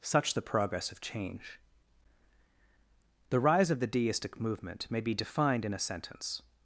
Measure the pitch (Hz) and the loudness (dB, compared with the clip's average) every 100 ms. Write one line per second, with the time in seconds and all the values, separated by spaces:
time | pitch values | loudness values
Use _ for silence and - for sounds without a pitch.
0 | - 151 - - - 110 101 90 - - | 2 2 2 -4 0 0 0 -2 -6 -10
1 | - 110 92 95 - - _ _ _ _ | -8 -6 -6 -6 -14 -20 _ _ _ _
2 | _ _ _ _ _ _ _ _ _ _ | _ _ _ _ _ _ _ _ _ _
3 | _ _ _ 127 135 175 175 139 120 123 | _ _ _ 4 6 6 4 2 2 2
4 | 117 107 104 - 113 107 90 87 - 113 | 2 0 -4 -4 -2 -2 -6 -8 -4 -2
5 | 113 107 110 - 147 123 107 98 - 90 | 0 -2 -2 2 2 2 0 -2 -4 -6
6 | - - - - - _ | -8 -10 -10 -10 -12 _